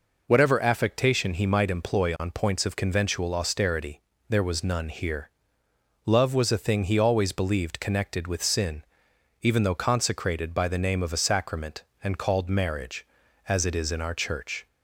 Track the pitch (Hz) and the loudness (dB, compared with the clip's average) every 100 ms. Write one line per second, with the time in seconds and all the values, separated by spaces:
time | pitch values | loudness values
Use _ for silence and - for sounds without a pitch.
0 | _ _ - 120 143 127 117 117 113 - | _ _ 4 6 6 4 2 2 0 2
1 | 131 123 98 85 98 101 101 87 - 107 | 2 2 -2 0 2 2 2 -2 0 0
2 | 87 82 85 - 107 92 98 - 95 95 | 2 0 -6 -2 -2 0 -4 -2 0 2
3 | 101 - 87 87 85 - 95 80 73 73 | 0 -2 -2 -2 -2 0 0 -2 -6 -14
4 | _ _ _ 107 90 82 92 87 80 - | _ _ _ 0 0 -2 -2 -2 -4 -6
5 | 85 73 - _ _ _ _ _ _ _ | -6 -6 -8 _ _ _ _ _ _ _
6 | - 113 131 131 117 110 - 104 92 107 | 2 4 4 2 2 0 0 0 2 4
7 | 113 117 98 - 95 104 82 - - 98 | 4 2 0 -2 0 0 0 -6 -2 -2
8 | 98 92 85 87 - - 92 76 - _ | -2 -6 -6 -4 -2 -2 -2 -6 -14 _
9 | _ _ _ _ 117 113 98 87 - 120 | _ _ _ _ 0 2 2 2 2 2
10 | - - 95 82 82 85 90 90 92 95 | 0 -2 -2 -2 -2 0 0 0 0 0
11 | 85 82 - 101 - 82 78 - _ _ | -2 -2 0 0 -2 -8 -8 -12 _ _
12 | 98 92 - 95 87 98 90 73 64 - | -6 -2 0 0 2 0 0 -4 -8 -14
13 | _ _ _ _ - 98 87 82 78 82 | _ _ _ _ -2 0 0 -2 -2 -4
14 | 82 85 - 78 - - - _ | -4 -4 -4 -6 -6 -12 -12 _